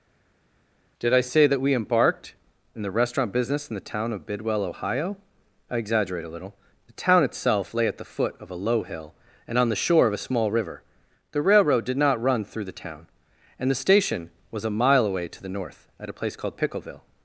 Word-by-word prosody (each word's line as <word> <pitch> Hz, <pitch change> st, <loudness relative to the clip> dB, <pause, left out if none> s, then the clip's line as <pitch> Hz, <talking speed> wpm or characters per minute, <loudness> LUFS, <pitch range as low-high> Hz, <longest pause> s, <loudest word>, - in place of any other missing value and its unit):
Did 120 Hz, 0 st, 0 dB
I 130 Hz, -, +7 dB
say 135 Hz, +5 st, +5 dB
that 140 Hz, -2 st, +1 dB
we 140 Hz, +1 st, +2 dB
embarked 115 Hz, -5 st, +1 dB, 0.4 s
in -, -, -11 dB
the 100 Hz, -2 st, -3 dB
restaurant 120 Hz, +1 st, 0 dB
business 140 Hz, +4 st, -1 dB
in 115 Hz, -, -7 dB
the 100 Hz, -, -5 dB
town 110 Hz, +3 st, -4 dB
of 95 Hz, -7 st, -10 dB
Bidwell, 105 Hz, 0 st, -2 dB
Ohio? 140 Hz, -, -3 dB, 0.5 s
I 120 Hz, -, -2 dB
exaggerate 105 Hz, -6 st, -1 dB
a 80 Hz, -, -9 dB
little. 90 Hz, +4 st, -11 dB, 0.3 s
The -, -, -27 dB
town 180 Hz, -1 st, +5 dB
itself 105 Hz, -6 st, 0 dB
lay 115 Hz, 0 st, +2 dB
at -, -, -3 dB
the -, -, -9 dB
foot -, -, -3 dB
of -, -, -14 dB
a -, -, -8 dB
low 110 Hz, +6 st, 0 dB
hill 80 Hz, -1 st, -10 dB, 0.3 s
and 120 Hz, -, -1 dB
on 125 Hz, -1 st, +4 dB
the 110 Hz, -, 0 dB
shore 165 Hz, -, +5 dB
of 105 Hz, -, 0 dB
a -, -, -4 dB
small 115 Hz, -4 st, -1 dB
river. 115 Hz, -1 st, -2 dB, 0.5 s
The 145 Hz, -1 st, 0 dB
railroad 195 Hz, -, +5 dB
did 130 Hz, +1 st, -3 dB
not 140 Hz, -5 st, +3 dB
run 125 Hz, -5 st, +1 dB
through 110 Hz, +1 st, -7 dB
the 95 Hz, -, -9 dB
town 80 Hz, -2 st, -12 dB, 0.5 s
and 130 Hz, +1 st, 0 dB
the -, -, +3 dB
station 135 Hz, -, +3 dB, 0.2 s
was 110 Hz, -1 st, -6 dB
a 110 Hz, -, -1 dB
mile 125 Hz, +4 st, +4 dB
away 95 Hz, -4 st, -2 dB
to -, -, -16 dB
the 95 Hz, -, -8 dB
north 95 Hz, -1 st, -8 dB, 0.2 s
at -, -, -9 dB
a -, -, -8 dB
place -, -, -5 dB
called -, -, -6 dB
Pickleville. -, -, -5 dB
115 Hz, 215 wpm, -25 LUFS, 100-130 Hz, 0.5 s, I